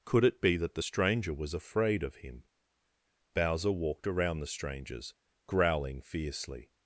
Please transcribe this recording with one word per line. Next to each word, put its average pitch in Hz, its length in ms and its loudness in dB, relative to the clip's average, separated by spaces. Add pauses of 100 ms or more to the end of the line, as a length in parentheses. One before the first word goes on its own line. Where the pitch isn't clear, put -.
Could 117 180 4
it 123 180 2
be 87 160 4
that 82 180 -2
the 80 80 -4
stranger 95 540 0
was 76 200 -6
afraid 107 500 0
of 67 140 -6
him? 64 280 -16 (880)
Bowser 85 380 0
walked 82 360 -2
around 87 320 0
the 73 80 -6
strangers, 67 680 -8 (320)
growling 78 540 4
fiercely. 71 720 -8 (140)